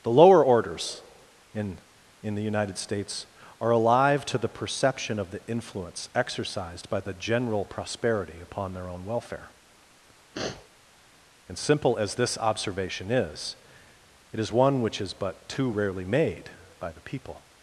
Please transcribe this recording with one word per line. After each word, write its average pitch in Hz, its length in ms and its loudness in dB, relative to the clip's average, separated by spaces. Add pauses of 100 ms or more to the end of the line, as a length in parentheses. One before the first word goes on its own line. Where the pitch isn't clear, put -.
The 117 80 0
lower 160 320 10
orders 110 600 2 (500)
in 101 260 -6 (440)
in 107 120 -6
the 104 80 -4
United 104 340 -2
States - 500 -8 (320)
are 113 120 2
alive 127 540 4
to - 120 -4
the 117 100 -2
perception - 720 -2
of 92 120 -6
the 101 160 -10
influence 107 680 -8
exercised 98 760 -4
by 104 100 -2
the 98 140 -8
general 107 520 0
prosperity 95 760 -4
upon 92 320 -8
their 90 160 -10
own 90 160 -10
welfare; 110 460 -8 (2000)
and 92 100 -12
simple 143 400 2
as 104 160 -2
this - 240 -2
observation 95 720 -4
is, 92 460 -4 (760)
it 107 60 -6
is 101 120 -2
one 131 300 4
which 110 200 -2
is 95 120 -6
but - 340 -8
too 131 240 -2
rarely 98 360 -2
made 104 460 -2 (280)
by 85 120 -8
the - 100 -20
people. - 420 -12 (200)